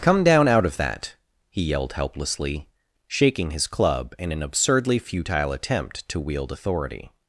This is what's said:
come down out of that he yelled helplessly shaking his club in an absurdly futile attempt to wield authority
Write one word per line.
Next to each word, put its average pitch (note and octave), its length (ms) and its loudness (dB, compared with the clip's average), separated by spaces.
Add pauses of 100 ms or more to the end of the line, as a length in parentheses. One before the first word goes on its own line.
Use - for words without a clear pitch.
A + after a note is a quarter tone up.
come F#3+ 220 4
down D#3+ 240 6
out A2+ 180 6
of E2 120 -2
that B1+ 360 -6 (380)
he G2 100 -4
yelled C#2+ 320 -2
helplessly C#2+ 720 -4 (400)
shaking G2 440 2
his D2+ 160 -4
club C2 500 0
in F2 140 -6
an D#2 100 -4
absurdly B2+ 560 2
futile D#2+ 540 -2
attempt - 560 -4
to E2+ 140 -6
wield C#2+ 320 -4
authority C2+ 580 -6 (160)